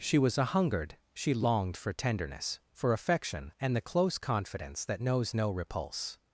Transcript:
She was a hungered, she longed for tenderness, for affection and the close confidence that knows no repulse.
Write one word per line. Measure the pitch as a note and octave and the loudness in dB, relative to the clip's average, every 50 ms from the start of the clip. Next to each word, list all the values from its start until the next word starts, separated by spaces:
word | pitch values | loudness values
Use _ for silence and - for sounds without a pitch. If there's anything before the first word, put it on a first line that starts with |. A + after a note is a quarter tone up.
She | - - - | 0 4 4
was | D3 C3 B2+ - D3 | 6 6 4 4 2
a | C3 | 0
hungered, | A#2 - F#3+ F#3 D3 G#2 E2+ D#2 D2 - _ _ _ _ | 2 2 2 2 4 2 0 -2 -4 -10 _ _ _ _
she | - - - C#3 | -2 0 0 2
longed | A2+ B2 A#2 A#2 G#2+ F#2+ F#2 F2 | 4 4 4 4 4 2 0 -4
for | - - G#2+ F2+ | -4 -4 -4 -4
tenderness, | - - B2+ A2+ F#2 E2+ C#2 - - - - - - _ _ | 0 0 0 0 0 -2 -4 -6 -6 -6 -6 -6 -8 _ _
for | _ - - B2 A2+ | _ -2 2 2 2
affection | - - - E3+ E3 - - - D#2+ C#2 D2 - _ | 2 2 0 0 0 0 -4 -6 -6 -8 -10 -8 _
and | C3+ C3 B2 | -2 0 0
the | A2+ | 0
close | - - - F3 F#3 F#3+ - | -2 0 2 2 2 2 0
confidence | - - - A#2+ G#2 G2 - - F#2+ D2+ C#2 C#2 - - | -4 -2 -2 -2 -2 -2 -4 -8 -8 -8 -8 -8 -8 -6
that | - G#2+ - | -6 -4 -2
knows | A#2+ B2+ B2+ B2+ A#2 - - | 0 2 2 2 0 0 0
no | A2 A2 G#2+ | 0 0 0
repulse. | F#2 F2+ E2+ _ - F2+ C#2+ - - - - - - _ _ _ | 0 -2 -4 _ -4 -4 -4 -4 -6 -8 -8 -10 -10 _ _ _